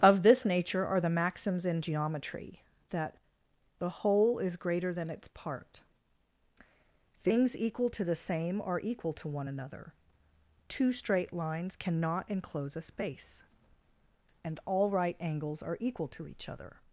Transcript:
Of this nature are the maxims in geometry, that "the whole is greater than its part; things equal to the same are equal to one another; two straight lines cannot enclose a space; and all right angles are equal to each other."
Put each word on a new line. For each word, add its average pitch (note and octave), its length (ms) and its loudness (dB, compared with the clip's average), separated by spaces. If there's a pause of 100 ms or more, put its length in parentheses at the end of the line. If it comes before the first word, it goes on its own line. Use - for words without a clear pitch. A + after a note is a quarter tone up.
Of G3 220 10
this A#3+ 220 10
nature F#3 380 2
are F#3 160 2
the E3+ 120 2
maxims F3 520 0
in E3+ 180 0
geometry, D3+ 800 -4 (260)
that D#3+ 280 -4 (600)
"the F3 120 -4
whole G#3 500 4
is F3 180 -2
greater F3 340 0
than E3+ 200 -6
its - 160 -12
part; - 540 -10 (1400)
things A#3+ 340 4
equal A#3+ 360 -2
to G#3 120 -4
the E3+ 120 0
same F3 460 -2
are F3+ 180 -2
equal G3+ 340 -4
to - 140 -10
one C#3+ 200 -6
another; C3+ 500 -10 (760)
two B3+ 240 2
straight F#3+ 400 0
lines E3+ 420 -4
cannot E3 560 -2
enclose D3+ 460 -4
a E3 40 -4
space; - 640 -8 (1000)
and D#3+ 200 -6
all G3 240 2
right F3+ 300 0
angles D3+ 440 -4
are E3+ 180 -4
equal A#3+ 260 -2
to D3 220 -12
each - 200 -12
other." - 280 -12 (160)